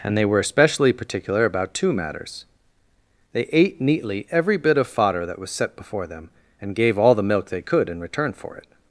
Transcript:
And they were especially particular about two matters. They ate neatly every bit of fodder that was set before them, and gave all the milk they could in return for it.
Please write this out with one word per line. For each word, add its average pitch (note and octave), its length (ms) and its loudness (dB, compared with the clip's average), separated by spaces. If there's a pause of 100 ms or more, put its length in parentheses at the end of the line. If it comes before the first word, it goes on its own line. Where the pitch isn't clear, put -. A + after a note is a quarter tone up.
And G#2 140 0
they G#2+ 80 2
were G2+ 140 2
especially C#3 540 2
particular G#2 520 -2
about F#2+ 280 -2
two F#3+ 200 -2
matters. D#2+ 520 -8 (880)
They A#2 180 -2
ate E3+ 280 4
neatly C3 520 -2
every E3+ 260 0
bit D3+ 200 2
of C3 100 2
fodder F#2 380 0
that F2 140 -10
was F#2+ 120 -10
set - 240 -4
before G2 320 -8
them, D#2+ 240 -16 (280)
and G2+ 160 -8
gave A2+ 220 2
all A#2 180 6
the G#2 80 -2
milk G2+ 260 0
they F#2 120 -4
could D3+ 280 0
in E2+ 100 -8
return A#2 340 -6
for - 220 -14
it. - 120 -20 (240)